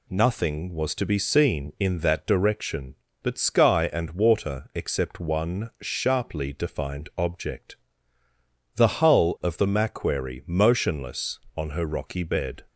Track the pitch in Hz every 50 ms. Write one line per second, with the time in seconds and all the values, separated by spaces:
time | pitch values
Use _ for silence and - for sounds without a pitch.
0 | _ _ 95 95 110 127 - - - 78 73 78 87 90 87 80 78 76 - -
1 | 101 87 104 101 - - - 151 151 127 85 71 69 71 - _ 98 95 90 85
2 | 78 80 78 78 _ - 104 92 95 107 107 _ - - - 73 67 65 65 _
3 | _ _ _ _ - 123 123 - - - _ - 156 131 98 82 82 82 - 82
4 | 82 80 80 90 107 117 110 - - 73 69 65 - - _ 85 82 - - -
5 | 90 - - - 87 76 78 78 82 82 90 98 110 117 _ _ - - - -
6 | - 127 131 127 - - - 78 69 71 69 - 85 82 _ - 71 69 71 71
7 | 76 - _ - 87 85 85 - - 73 65 - _ - - _ _ _ _ _
8 | _ _ _ _ _ _ _ _ _ _ _ _ _ _ _ - 117 104 - -
9 | 160 160 143 101 85 85 - _ - 87 85 - 101 101 101 104 110 110 _ -
10 | - 85 71 69 65 65 65 64 - 82 87 92 104 117 127 - - 107 80 71
11 | 65 62 62 - - - - _ - - _ 80 80 76 71 87 85 76 76 71
12 | 69 _ - 90 87 80 - 78 69 65 62 - - _ _